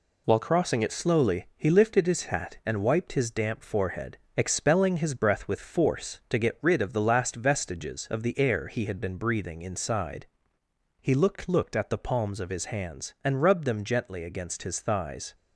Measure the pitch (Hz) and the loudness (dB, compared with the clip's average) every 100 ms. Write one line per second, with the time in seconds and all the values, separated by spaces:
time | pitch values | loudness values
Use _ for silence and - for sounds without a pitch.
0 | _ _ - 110 - 165 180 120 110 - | _ _ 2 2 4 2 2 0 0 -2
1 | 170 165 117 87 - _ 151 180 220 - | 2 4 4 0 -6 _ 4 6 6 4
2 | 165 175 - 82 85 - - 107 104 160 | 2 -2 -2 -6 -6 -8 -4 0 2 2
3 | - 143 117 - 110 113 - 107 92 - | 0 -4 -2 -2 -4 -4 -4 0 0 -4
4 | 65 - _ - - - 143 175 190 175 | -10 -14 _ -2 0 2 4 4 4 2
5 | 160 127 107 98 - 98 - - 143 - | -2 2 2 2 -2 -6 -2 2 2 2
6 | - - _ 120 113 - 156 165 98 110 | -10 -14 _ 0 0 0 2 2 2 2
7 | 107 123 123 120 123 143 - 85 - 64 | 2 2 0 -2 0 0 -4 -8 -8 -10
8 | - 113 113 - 139 95 67 - 107 92 | -6 -4 -2 0 2 0 -2 -6 -4 -4
9 | 95 92 113 110 90 80 90 87 - 110 | -6 -2 -2 -2 -4 -10 -10 -8 -4 -2
10 | 80 55 - _ _ _ _ _ _ _ | -4 -8 -14 _ _ _ _ _ _ _
11 | - 131 196 - - 175 - 110 - 110 | 0 2 2 0 0 0 0 -4 -2 -4
12 | - 123 104 98 90 92 - 110 87 67 | -2 -2 -2 -4 -6 -6 -6 -6 -8 -10
13 | - _ 139 135 165 185 139 107 98 120 | -14 _ -2 2 2 2 0 -4 0 -2
14 | - 92 85 90 85 - 98 - - 101 | -2 -10 -8 -8 -8 -8 -8 -6 -2 -2
15 | 78 65 - _ _ | -2 -10 -14 _ _